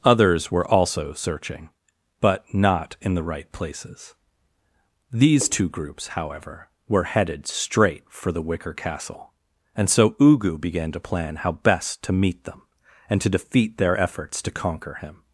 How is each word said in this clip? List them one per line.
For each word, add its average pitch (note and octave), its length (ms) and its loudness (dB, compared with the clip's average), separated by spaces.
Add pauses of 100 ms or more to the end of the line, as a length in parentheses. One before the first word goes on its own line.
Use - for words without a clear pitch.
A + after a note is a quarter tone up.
Others G#2 460 6
were F2 180 -2
also E2+ 460 0
searching, - 560 -10 (520)
but G2 220 2 (100)
not F#2+ 480 0
in F#2+ 120 -2
the E2+ 100 -2
right D#2 280 -10
places. - 640 -14 (960)
These C3+ 380 4
two F2+ 200 0
groups, D2+ 400 -10
however, D#2 600 -10 (180)
were G2 160 4
headed E2+ 420 0
straight - 640 0
for - 220 -6
the E2 100 -6
wicker D#2+ 320 -6
castle, - 600 -10 (420)
and G2+ 140 0
so - 300 4
Ugu A#2+ 380 4
began D#2+ 360 -4
to E2+ 60 -8
plan D#2+ 380 -6
how E2+ 160 -2
best - 520 -2
to - 80 -4
meet F#2 320 0
them - 180 -14 (460)
and G2+ 120 0
to - 100 0
defeat A2 480 0
their F#2 220 2
efforts - 420 -4
to - 80 -6
conquer D#2+ 440 -6
him. - 280 -16 (120)